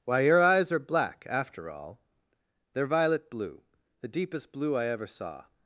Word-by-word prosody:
"Why, 125 Hz, +1 st, +2 dB
your 160 Hz, +6 st, +7 dB
eyes 185 Hz, 0 st, +5 dB
are 165 Hz, -, +2 dB
black, 140 Hz, -, -2 dB
after -, -, -5 dB
all! 75 Hz, 0 st, -15 dB, 0.7 s
They're 140 Hz, +2 st, -1 dB
violet 160 Hz, 0 st, +1 dB
blue, 115 Hz, -3 st, -9 dB, 0.4 s
the -, -, -9 dB
deepest 170 Hz, -5 st, -6 dB
blue 145 Hz, +1 st, -3 dB
I 120 Hz, -2 st, -1 dB
ever 115 Hz, -2 st, -5 dB
saw!" -, -, -12 dB
150 Hz, 170 wpm, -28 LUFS, 125-165 Hz, 0.7 s, your